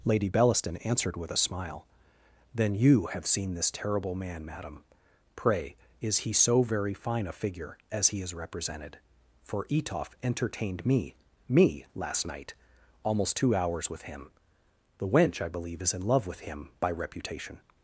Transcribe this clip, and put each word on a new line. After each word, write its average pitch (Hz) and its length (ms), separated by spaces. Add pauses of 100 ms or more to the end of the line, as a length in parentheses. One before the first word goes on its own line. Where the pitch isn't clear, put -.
Lady 107 260
Bellaston 107 480
answered - 380
with 82 140
a - 80
smile, 85 480 (680)
"Then 110 180
you 113 340
have 87 200
seen 98 260
this 85 160
terrible 101 460
man, 90 280
madam; 76 400 (520)
pray, 87 420 (220)
is 107 200
he 110 140
so 123 300
very 104 320
fine 117 320
a 85 40
figure 87 460 (140)
as 107 160
he 101 160
is 87 100
represented? 80 640 (460)
for 101 220
Etoff 143 580
entertained 107 640
me 117 260 (340)
me 123 460
last - 320
night 71 300 (480)
almost 107 340
two 127 160
hours 87 380
with 80 120
him. 71 280 (680)
The 101 100
wench 110 380
I 82 40
believe 85 340
is 92 100
in 92 80
love 107 260
with 90 140
him 73 300 (100)
by 90 120
reputation." - 680 (240)